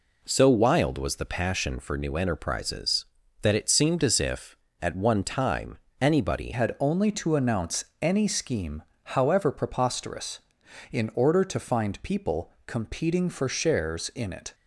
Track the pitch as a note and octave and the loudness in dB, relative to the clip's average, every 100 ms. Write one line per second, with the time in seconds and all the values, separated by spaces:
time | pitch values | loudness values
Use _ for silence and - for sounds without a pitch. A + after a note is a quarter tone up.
0 | _ _ - - C3+ A2+ A#2 E3 D#2 C2+ | _ _ -4 6 6 8 6 4 2 -2
1 | C#2 - - - F2+ F#2 - B1 - C#2+ | -4 -4 -6 -2 -2 -2 -4 -6 -4 -4
2 | C#2+ D2 F#2 D2+ - A#1 - G1+ - - | -2 -2 -2 -2 -4 -4 -6 -6 -2 -4
3 | - _ _ _ G#2+ G#2 - - D3+ E3+ | -4 _ _ _ 2 2 2 2 4 4
4 | C#3 - C2+ B1+ - - _ _ F2 E2+ | 2 2 0 -2 -10 -20 _ _ -4 0
5 | G#2+ G#2 F#2 - B2+ B1+ A1 - _ _ | 2 2 0 -2 0 -2 -4 -14 _ _
6 | C#3 D#3 F2+ C2+ A#1+ B2 A2 - C#3 F3 | 2 4 2 -2 -4 -2 -2 0 -2 2
7 | G#3+ G#3 E3 D3+ B2+ G#2+ E2+ - - _ | 0 0 0 2 2 0 -2 -6 -8 _
8 | D#3 G3 G#3 - - A2 D#2+ D2+ - _ | 0 2 0 -2 -4 -4 -4 -8 -14 _
9 | - - C3 F#3+ D3 - - - B2+ - | -4 2 4 4 2 -2 -6 0 0 -2
10 | - - - - _ _ _ - - B2+ | -8 -10 -10 -12 _ _ _ -20 -8 -4
11 | A2 - C3+ F3+ F#3+ B2 - A#2+ G#2 F#2+ | -2 2 4 4 0 -4 -2 0 0 -4
12 | - C#3 - D#2+ - _ - A#2+ A2 - | -6 -4 -2 -4 -6 _ -8 -6 -6 -4
13 | D#3+ F3+ F3+ - C3 - E3 A#2 D#2+ E2 | 0 0 -2 -2 -4 0 0 2 0 -4
14 | - - G2+ D#2+ - - | -8 -6 -8 -8 -14 -18